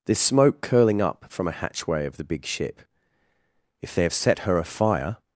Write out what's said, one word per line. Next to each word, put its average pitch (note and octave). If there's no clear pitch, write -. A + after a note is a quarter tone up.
There's G#2+
smoke C#3
curling A2
up -
from F#2
a E2
hatchway -
of C#2
the D#2+
big D2
ship. -
If -
they F#2
have E2
set -
her F2+
afire!" F2